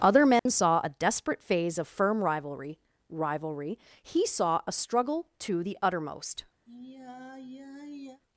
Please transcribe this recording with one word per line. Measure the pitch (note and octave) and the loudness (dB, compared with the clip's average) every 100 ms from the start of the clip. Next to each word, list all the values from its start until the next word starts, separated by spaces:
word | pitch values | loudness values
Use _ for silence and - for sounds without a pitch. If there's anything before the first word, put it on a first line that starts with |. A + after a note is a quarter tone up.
Other | F#3 A#3+ | 8 8
men | C#4+ A#3+ B3+ | 8 6 4
saw | - F3+ E3 | 2 4 4
a | D#3 | 0
desperate | - F3 - - - | 0 0 0 -4 -6
phase | - F3+ E3+ E3 | 0 0 0 -2
of | D#3 | -6
firm | - G3+ A3 | 0 2 2
rivalry | F#3 D#3 C#3+ C#3+ C#3+ D#3 _ _ _ | 0 0 -4 -10 -10 -14 _ _ _
rivalry; | E3 D#3 D3+ D#3 D3 D3 A3 - - | -4 -2 -2 -6 -6 -8 -8 -14 -20
he | - E4 | -4 0
saw | A4 - F3 E3 | 0 0 0 0
a | - | -2
struggle | - - A#3+ B3 D#4 - _ | -8 -2 0 0 -4 -6 _
to | - F3 | -4 -2
the | F3 - | -2 -2
uttermost. | F#3+ F3 D3+ C#3 - - - _ A#3 A#3+ B3+ C4 B3+ B3+ B3+ C4 B3+ C4 C#4 C#4 D4 C#4+ C4+ C4 _ | 0 0 -6 -10 -12 -14 -16 _ -20 -20 -18 -18 -18 -16 -16 -16 -16 -16 -16 -16 -16 -14 -16 -18 _